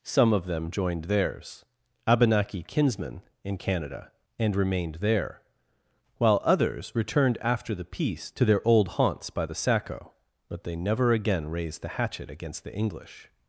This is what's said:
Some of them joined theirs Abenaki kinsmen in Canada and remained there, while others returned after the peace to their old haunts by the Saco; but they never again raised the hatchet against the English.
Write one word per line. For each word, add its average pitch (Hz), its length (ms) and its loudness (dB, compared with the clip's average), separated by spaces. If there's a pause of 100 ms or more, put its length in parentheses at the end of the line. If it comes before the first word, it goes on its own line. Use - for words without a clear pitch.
Some 117 300 4
of 95 120 2
them 82 260 -2
joined 87 340 -2
theirs 95 600 -2 (420)
Abenaki 113 560 2
kinsmen 92 580 -2 (220)
in 98 140 -2
Canada 82 540 -4 (260)
and 107 180 0
remained 92 400 0
there, 95 460 -2 (760)
while 110 260 4
others 104 500 0
returned 120 480 2
after 117 340 -2
the 87 100 -8
peace - 460 -6
to - 140 2
their 104 220 4
old 110 220 6
haunts - 400 0
by 85 160 -2
the 78 100 -8
Saco; - 580 -4 (340)
but 90 160 -10
they 85 120 -6
never 113 360 0
again 98 360 0
raised 82 340 -6
the 82 80 -8
hatchet - 400 -6
against 76 340 -10
the - 100 -12
English. 95 560 -6 (180)